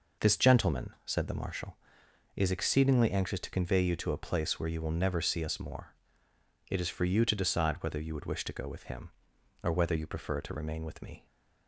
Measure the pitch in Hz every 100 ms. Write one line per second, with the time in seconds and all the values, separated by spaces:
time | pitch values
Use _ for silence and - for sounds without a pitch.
0 | _ _ 110 - 131 127 92 67 58 -
1 | - - 82 82 78 - 92 - _ _
2 | _ _ _ - 92 92 - 139 135 127
3 | 120 95 95 95 - - 87 95 90 85
4 | - 73 - 85 78 - 82 82 80 82
5 | 92 90 - 85 78 - 73 71 82 _
6 | _ _ _ _ _ _ - 92 90 -
7 | 90 98 117 101 92 95 80 76 80 78
8 | 78 78 - 78 - - 69 - - 64
9 | - _ _ _ _ _ 95 85 85 80
10 | 78 78 - 73 - - 78 80 80 -
11 | 82 80 _ _ _ _